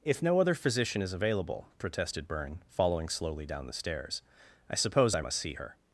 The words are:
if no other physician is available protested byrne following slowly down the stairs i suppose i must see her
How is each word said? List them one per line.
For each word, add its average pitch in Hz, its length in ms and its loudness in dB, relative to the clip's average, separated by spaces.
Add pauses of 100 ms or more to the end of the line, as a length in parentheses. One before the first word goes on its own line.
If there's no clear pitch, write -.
if 147 200 2
no 175 160 4
other 180 160 4
physician 117 480 0
is 92 100 -2
available 98 540 0 (100)
protested 85 500 -4
byrne 76 400 -6
following 87 400 2
slowly 78 380 -4
down 71 220 -6
the 62 60 -10
stairs - 500 -6 (440)
i - 60 -6
suppose 117 420 4
i 80 80 0
must 62 200 -4
see 76 160 -4
her - 240 -12 (160)